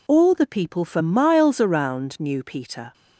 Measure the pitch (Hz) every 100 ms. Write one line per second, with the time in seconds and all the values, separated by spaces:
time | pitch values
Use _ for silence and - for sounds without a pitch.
0 | - 302 349 359 285 214 170 175 170 170
1 | 160 208 302 330 302 247 214 160 139 127
2 | 135 - 147 139 - 139 120 - 117 _
3 | _